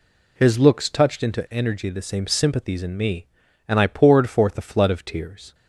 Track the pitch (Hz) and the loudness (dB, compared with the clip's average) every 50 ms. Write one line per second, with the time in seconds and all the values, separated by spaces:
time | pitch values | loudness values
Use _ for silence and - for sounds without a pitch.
0 | _ _ _ _ _ _ _ _ 131 123 113 117 135 147 - - - - - - | _ _ _ _ _ _ _ _ 2 2 4 6 4 4 4 2 -8 -8 0 0
1 | 151 143 - - - 117 104 113 - _ 113 120 123 117 107 101 - 95 90 95 | 0 0 0 -6 -8 -6 -6 -8 -10 _ -8 -6 -4 -4 -6 -6 -8 -8 -8 -8
2 | 92 - - 98 98 - - - - 151 139 131 _ - 95 90 90 90 90 98 | -10 -8 -8 -8 -6 -4 -2 -2 -2 -2 -2 -4 _ -6 -8 -6 -8 -8 -8 -6
3 | 110 110 92 85 - _ _ _ _ _ _ _ _ - 113 107 202 98 _ - | -6 -6 -6 -8 -12 _ _ _ _ _ _ _ _ -2 2 2 2 0 _ 4
4 | 147 143 143 135 127 117 - - 107 101 - - - - - 110 98 95 92 85 | 6 6 6 6 2 0 0 0 0 0 -2 -8 -14 -4 0 0 2 2 0 -4
5 | - - - 82 80 85 101 - - - _ _ _ | -8 -10 -10 -10 -10 -10 -16 -20 -20 -20 _ _ _